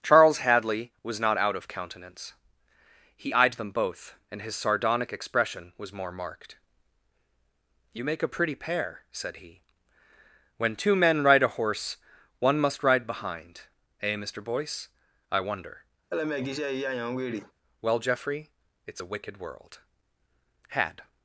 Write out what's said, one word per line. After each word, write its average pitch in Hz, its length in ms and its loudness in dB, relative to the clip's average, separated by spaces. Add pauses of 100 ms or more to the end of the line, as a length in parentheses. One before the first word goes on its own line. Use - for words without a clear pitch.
Charles 156 360 10
Hadley 117 540 2 (100)
was 107 160 -6
not 110 180 4
out 98 180 2
of 90 120 -8
countenance. 90 680 -12 (800)
He - 200 -8
eyed 123 200 6
them 104 180 -8
both, 98 440 -4 (160)
and 104 100 -10
his 110 140 -8
sardonic 113 560 0
expression 98 680 -4
was 98 140 -12
more 92 200 -8
marked. - 460 -12 (1300)
"You 120 140 -8
make 160 180 -2
a 151 40 -2
pretty 160 280 -2
pair," 127 460 -6 (100)
said - 260 -10
he. 82 240 -20 (920)
"When 113 200 -2
two 202 200 2
men 160 280 4
ride 139 200 8
a - 140 0
horse, 107 400 -4 (420)
one 143 200 4
must 143 240 0
ride 127 220 4
behind. 85 560 -10 (400)
Eh, 104 140 -2
Mister 104 240 -8
Boyce? 120 480 -6 (420)
I 98 120 0
wonder. 95 420 -8 (2000)
Well, 113 200 0
Geoffrey, 143 500 -4 (340)
it's - 160 -14
a 90 60 -10
wicked 101 320 -8
world. 82 440 -14 (880)
Had 90 340 -4 (220)